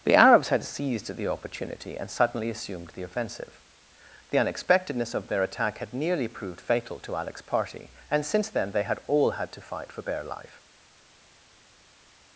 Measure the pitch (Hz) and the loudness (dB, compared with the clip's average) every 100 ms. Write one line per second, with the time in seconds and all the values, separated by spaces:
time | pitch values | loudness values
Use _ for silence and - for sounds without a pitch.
0 | - 185 240 226 139 127 - - 143 117 | 8 8 10 10 6 0 0 -4 -2 -2
1 | - 95 101 85 - - - - 95 78 | -4 -4 -2 -2 -6 -8 -8 -8 -8 -8
2 | 104 - 123 117 113 110 - 90 85 - | -8 2 2 2 -4 -6 -8 -8 -10 -10
3 | 90 123 117 - - - - - - - | -8 -6 -6 -8 -12 -14 -20 -20 -20 -20
4 | - - - 139 107 - - 185 185 123 | -20 -20 -2 2 2 -2 2 2 4 -4
5 | 113 107 95 101 95 - 110 - 104 123 | -2 -4 -2 0 0 0 -4 -4 -8 -4
6 | 160 175 113 - 98 85 - 120 - 73 | -2 -2 -2 -6 -10 -10 0 -2 0 -12
7 | - 87 85 - - 120 104 - - - | -6 -6 -6 -10 -2 -2 -2 -8 -16 -20
8 | - 151 147 214 208 123 101 104 98 - | -4 -2 0 0 0 -2 0 0 0 -4
9 | - 147 131 104 92 - - 85 - - | 0 2 2 0 -8 -10 -10 -10 -10 -10
10 | 92 80 73 - - - - - - - | -6 -6 -6 -10 -14 -20 -20 -20 -20 -20
11 | - - - - - - - - - - | -20 -20 -20 -20 -20 -20 -20 -20 -20 -20
12 | - - - | -20 -20 -20